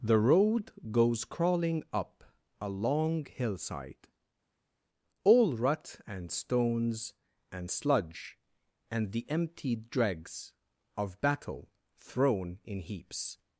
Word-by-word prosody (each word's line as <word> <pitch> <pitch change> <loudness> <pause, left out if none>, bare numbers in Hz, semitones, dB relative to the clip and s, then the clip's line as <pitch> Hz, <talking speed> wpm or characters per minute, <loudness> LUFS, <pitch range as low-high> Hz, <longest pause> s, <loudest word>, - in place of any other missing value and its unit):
The 110 0 +5
road 205 - +5 0.2
goes 115 0 +3
crawling 170 -2 +1
up - - -4 0.4
a 100 - -4
long 150 +10 0
hillside, 115 -9 -6 1.1
All 215 - +7
rut 130 +7 -1
and 90 -5 -8
stones 115 -2 0 0.4
and 90 0 -6
sludge, 110 - 0 0.5
and 110 -3 -2
the 115 +1 -4
emptied 145 -8 -2
dregs 100 -10 -2 0.4
Of 100 -2 -4
battle 145 0 -1 0.3
thrown 100 -9 0
in 100 -3 -7
heaps. 90 +1 -7
115 Hz, 100 wpm, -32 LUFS, 105-150 Hz, 1.1 s, All